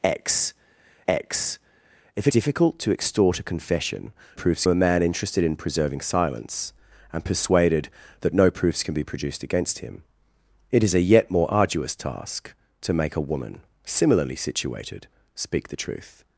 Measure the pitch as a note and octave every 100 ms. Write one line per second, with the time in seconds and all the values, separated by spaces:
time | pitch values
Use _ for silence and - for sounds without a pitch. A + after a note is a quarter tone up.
0 | F#3+ - - - - _ _ _ _ _
1 | - E2 - - - - _ _ _ _
2 | _ - C#3 A#2 D3 - E3+ - A2 -
3 | - - F#2 F2 - E2+ - E2+ - -
4 | G1+ _ - - F2+ E2 - F2+ F2+ F2
5 | E2+ F2 G#2 - E2 D#2 D#2+ D#2 D2 C#2
6 | - F2+ E2 A#1 - - - - _ -
7 | - E2 - F2+ - F2+ F2 D#2+ C#2 -
8 | - _ F2 F2+ F#2 - F2 - - D2+
9 | D2 D2 C#2+ - - F2+ F2 - - G1+
10 | _ _ _ _ _ _ _ B2 G#2+ F2+
11 | F2+ A2 - F2+ E2+ G#2 G2 E2 C2 -
12 | - A1 - - - _ _ _ - E2
13 | D2+ E2 C#2+ D2 A1+ - _ _ - -
14 | E3 G2+ C2+ C2 - - C#2 A#1+ - G1+
15 | - _ _ - - E2+ - - - -
16 | - _ _